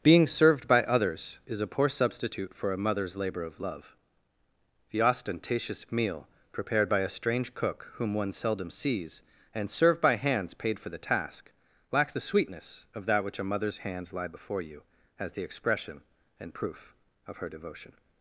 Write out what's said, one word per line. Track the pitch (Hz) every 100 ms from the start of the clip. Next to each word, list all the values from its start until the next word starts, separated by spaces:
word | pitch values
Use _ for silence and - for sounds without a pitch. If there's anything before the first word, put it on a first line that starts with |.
Being | 151 170
served | 156 - 160 139 -
by | 120
others | 113 123 98 80 - - -
is | 107
a | 104
poor | - 139
substitute | - 120 - 113 - 98
for | - 101
a | 95
mother's | 107 101 92 95
labor | 95 87
of | 82 80
love. | 95 76 - _ _ _ _ _ _ _ _ _ _
The | 107
ostentatious | 117 123 - 87 - 120 - 104 -
meal | 117 110 80 - _ _
prepared | - 101 110 98
by | 101
a | 95
strange | - 117 120 120
cook | - 104 - - -
whom | 113
one | 104 98
seldom | - 113 101 87
sees, | - 143 113 80 - _ _ _
and | 110 101
served | - 165 165
by | 151 110
hands | 143 117 87
paid | - 113 107
for | 95
the | 82
task, | - 113 78 - - _ _ _ _
lacks | 135 143
the | -
sweetness | - 196 170 87 - - -
of | 110 98
that | 104
which | 98 -
a |
mother's | 98 101 104 -
hands | 101 92 87
lie | 92 87
before | 82 - 101
you | 80 73 _ _ _ _
as | 92
the | 98
expression | 90 - 120 107 - 71 _ _ _ _
and | 85
proof | - 92 - - _ _ _
of | - -
her | 85
devotion. | 80 80 76 - _ _ _